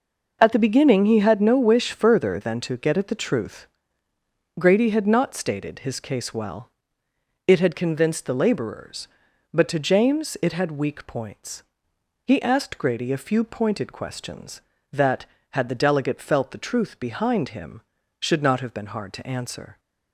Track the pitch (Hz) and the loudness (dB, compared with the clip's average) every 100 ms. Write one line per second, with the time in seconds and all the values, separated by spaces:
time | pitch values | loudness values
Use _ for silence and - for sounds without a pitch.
0 | _ _ _ _ - 233 220 233 302 190 | _ _ _ _ 2 4 4 6 6 6
1 | 202 226 208 214 208 262 220 240 - - | 6 4 4 4 4 4 4 2 0 0
2 | 220 214 107 90 113 113 - 123 151 165 | 4 4 2 -4 -4 -6 -6 -2 0 0
3 | 196 220 - 131 98 - - _ _ _ | -2 -6 -2 -2 -4 -12 -20 _ _ _
4 | _ _ _ _ _ - 180 202 233 214 | _ _ _ _ _ 0 4 4 2 2
5 | 202 226 269 - - 101 85 82 135 131 | 2 2 0 -4 -6 -6 -8 -10 -10 -10
6 | - 131 - 117 104 87 120 _ _ _ | -6 -6 -6 -8 -8 -10 -14 _ _ _
7 | _ _ _ _ - 180 180 - 170 151 | _ _ _ _ 2 4 4 0 -4 0
8 | 160 160 - 127 196 190 110 - - - | 0 -2 -6 0 0 0 -4 -10 -14 -16
9 | - _ _ _ _ 151 160 165 143 190 | -16 _ _ _ _ 0 0 -2 2 4
10 | 247 302 311 - 170 160 180 143 147 - | 4 0 -4 -4 -4 -2 -6 -4 -6 -6
11 | - 120 110 - - - _ _ _ _ | -12 -10 -10 -14 -16 -16 _ _ _ _
12 | _ _ - 269 240 269 - - 135 117 | _ _ 0 0 2 -2 -2 -4 -4 -2
13 | 123 135 - 214 226 - 220 202 123 - | -4 -6 -2 -2 -2 -2 -2 -2 -6 -8
14 | - - - - - - _ _ _ 135 | -12 -10 -14 -14 -16 -20 _ _ _ 0
15 | 139 120 - _ _ 139 120 120 147 143 | 0 0 -8 _ _ -4 -4 0 2 2
16 | 120 - - 147 127 - - 240 202 - | 0 -6 -2 -2 -2 -10 -4 -2 -2 -6
17 | 123 - 233 233 135 104 78 110 _ _ | -10 -4 -2 -2 -2 -8 -14 -18 _ _
18 | _ _ - 165 143 127 127 104 101 107 | _ _ -2 2 2 0 -4 -10 -10 -10
19 | 95 - - 131 120 - 101 - _ _ | -10 -12 -8 -8 -8 -12 -16 -20 _ _
20 | _ | _